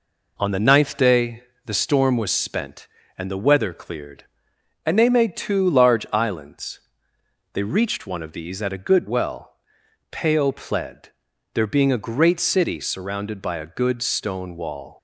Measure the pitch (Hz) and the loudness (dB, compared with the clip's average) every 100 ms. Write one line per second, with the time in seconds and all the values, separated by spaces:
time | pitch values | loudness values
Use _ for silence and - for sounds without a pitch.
0 | _ _ _ - 101 98 113 139 147 - | _ _ _ -4 -2 2 6 6 4 2
1 | 127 123 120 113 _ _ - 104 - 139 | 4 4 2 -8 _ _ -8 -6 0 2
2 | 131 123 101 - - 90 69 - - _ | 4 2 0 -4 -4 -6 -6 -14 -20 _
3 | _ - 95 95 117 143 104 85 - 80 | _ -10 -6 0 4 4 2 -6 -10 -10
4 | 71 71 _ _ _ _ _ _ - 196 | -10 -16 _ _ _ _ _ _ 0 4
5 | 240 247 233 - - 196 185 139 123 117 | 4 4 2 -2 -2 2 4 6 6 4
6 | - 107 113 85 71 - - - _ _ | 0 0 0 -4 -10 -14 -16 -16 _ _
7 | _ _ _ _ _ - 101 165 - - | _ _ _ _ _ -4 -2 0 0 -4
8 | - 87 80 80 82 95 104 95 98 190 | -6 -6 -6 -8 -8 -4 -4 -4 2 0
9 | 95 120 85 64 - _ _ _ _ _ | 2 -2 -2 -6 -14 _ _ _ _ _
10 | _ - 160 156 139 - - 98 69 - | _ -4 0 2 0 -2 -4 -4 -4 -12
11 | - _ _ _ _ - 110 143 139 123 | -20 _ _ _ _ -2 0 2 2 0
12 | 104 120 165 175 - 190 143 80 - - | -2 2 2 2 -2 0 0 -4 -6 -8
13 | 92 101 101 104 98 85 80 - 123 123 | -6 -6 -6 -6 -4 -6 -8 -2 -2 -2
14 | - - 104 92 92 85 82 71 69 - | -4 -4 -4 -6 -8 -6 -6 -8 -12 -18